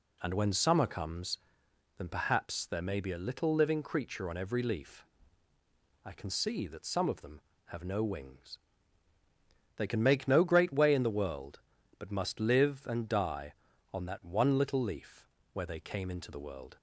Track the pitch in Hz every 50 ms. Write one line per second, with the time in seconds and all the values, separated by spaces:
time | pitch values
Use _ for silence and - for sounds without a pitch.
0 | _ _ _ _ - 90 92 98 104 104 95 - - 160 170 165 127 - - 95
1 | 80 80 82 87 90 - - - _ _ _ _ _ _ _ _ _ _ _ -
2 | 92 85 - 90 - - 127 113 - - - - - - 92 85 85 95 101 101
3 | 90 95 87 85 90 113 131 - - 160 156 156 151 147 160 156 143 - - 156
4 | 120 - - - 98 87 82 87 98 95 120 123 120 120 104 78 67 - - -
5 | - _ _ _ - - _ _ _ _ _ _ _ _ _ _ _ _ _ _
6 | _ 98 98 - - 95 - - - 214 240 196 104 78 76 78 - - - 175
7 | 185 151 98 - - 71 76 76 _ _ _ _ _ - - 90 90 90 95 104
8 | 113 107 95 76 67 67 65 65 _ - - _ _ _ _ _ _ _ _ _
9 | _ _ _ _ _ _ _ _ _ _ _ _ _ _ _ - 107 98 - 110
10 | 113 131 143 135 - - 131 156 185 160 175 175 180 180 135 135 151 151 147 131
11 | 123 117 101 104 101 87 78 69 67 69 - - _ _ _ _ _ _ _ _
12 | - 98 101 98 90 - - - 107 113 123 131 143 143 139 135 - - 117 120
13 | 113 110 110 104 92 82 73 71 71 76 - _ _ _ _ _ _ _ - 92
14 | 90 87 95 - - 87 87 104 123 139 135 135 143 - - 135 123 104 82 69
15 | - - - - - _ _ _ _ _ _ 98 90 82 82 80 _ - - 101
16 | 92 92 90 90 - - - 71 71 71 69 67 64 65 - _